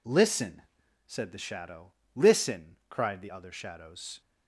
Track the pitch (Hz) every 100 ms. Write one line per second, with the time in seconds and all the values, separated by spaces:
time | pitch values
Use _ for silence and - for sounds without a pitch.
0 | 117 147 196 - 101 - _ _ _ _
1 | _ - 101 92 - 98 85 82 90 _
2 | _ 123 190 - - 95 80 - _ -
3 | 113 98 98 92 90 - 101 82 80 87
4 | - - _ _